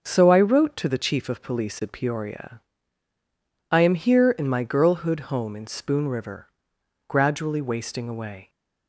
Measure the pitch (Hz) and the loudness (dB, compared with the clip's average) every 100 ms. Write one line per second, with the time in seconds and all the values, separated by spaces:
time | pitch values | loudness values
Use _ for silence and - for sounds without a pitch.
0 | - - 180 180 202 269 311 - 156 127 | -2 6 8 8 6 4 2 -2 -4 -2
1 | - 139 - 123 - 120 107 - 104 - | -2 -4 -4 -8 -4 -4 -4 -6 -10 -4
2 | 123 117 104 - - 113 _ _ _ _ | -4 -4 -8 -12 -16 -18 _ _ _ _
3 | _ _ _ _ _ _ _ 165 170 175 | _ _ _ _ _ _ _ 2 4 2
4 | 240 247 254 - 139 127 120 139 165 170 | 2 4 4 2 -2 -2 -2 2 2 2
5 | 165 156 131 131 110 104 110 - - 143 | -2 -4 -4 -4 -4 -8 -12 -12 -2 -2
6 | 147 120 104 92 - _ _ _ _ _ | -2 -4 -8 -14 -16 _ _ _ _ _
7 | _ 143 143 147 156 151 127 117 - - | _ 2 2 0 -4 -4 -4 -6 -6 -8
8 | 120 113 110 98 95 _ _ _ | -8 -8 -10 -12 -20 _ _ _